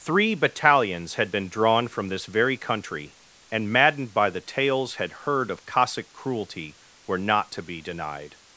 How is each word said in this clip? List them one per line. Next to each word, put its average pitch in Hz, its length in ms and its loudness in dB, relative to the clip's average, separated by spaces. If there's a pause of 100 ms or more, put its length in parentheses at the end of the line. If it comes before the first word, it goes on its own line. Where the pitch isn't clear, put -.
Three 208 300 2
battalions 131 800 4
had 107 180 -2
been 98 160 -2
drawn 113 400 4
from 104 200 -6
this 95 180 -6
very 117 320 0
country 90 600 -6 (340)
and, 110 200 -2
maddened 131 440 2
by 104 160 4
the 87 100 -8
tales 135 540 -2
had 90 160 -4
heard 131 400 -4
of - 160 -10
Cossack - 440 0
cruelty, 95 680 -8 (260)
were 92 140 -2
not 104 340 0
to 98 100 -10
be 82 200 -12
denied. 76 560 -10 (220)